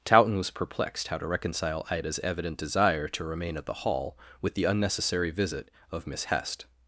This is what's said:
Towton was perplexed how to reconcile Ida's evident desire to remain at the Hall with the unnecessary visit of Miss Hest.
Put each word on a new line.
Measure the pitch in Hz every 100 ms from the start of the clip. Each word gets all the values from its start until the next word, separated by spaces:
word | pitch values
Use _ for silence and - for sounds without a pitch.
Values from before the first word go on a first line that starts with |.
Towton | - 113 113 101
was | 90
perplexed | - 92 - 76 - -
how | 80
to |
reconcile | 82 87 - - 82 80 -
Ida's | 85 78 76
evident | 90 85 82 78
desire | 76 95 101 80 76
to | -
remain | 80 82 87 78
at |
the | 71 -
Hall | - 67 69 - - -
with | 95
the | -
unnecessary | 90 104 101 - - 90 87
visit | 85 95 71 - - -
of | 85 78
Miss | -
Hest. | - 73 - - - _